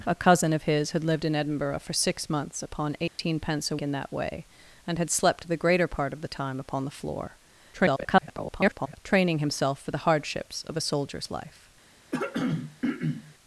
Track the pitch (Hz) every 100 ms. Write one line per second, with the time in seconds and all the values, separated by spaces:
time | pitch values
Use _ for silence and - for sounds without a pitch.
0 | - 170 190 180 160 156 - 151 151 170
1 | 160 160 160 151 147 147 143 147 - 160
2 | - - - 151 147 - 143 - 151 143
3 | 170 - 170 160 - 151 - 151 143 139
4 | - 143 - - - - - - - 170
5 | 165 - 180 - 170 165 170 180 165 -
6 | 139 139 170 - 135 131 131 135 135 -
7 | 151 151 - - - - - - 180 135
8 | - 190 - - - - 190 - 139 -
9 | - 196 180 156 147 - 139 139 - 143
10 | - 156 - - - - - 160 - 147
11 | 143 - - - - - - - - -
12 | - - - - - - - - - -
13 | 160 123 - -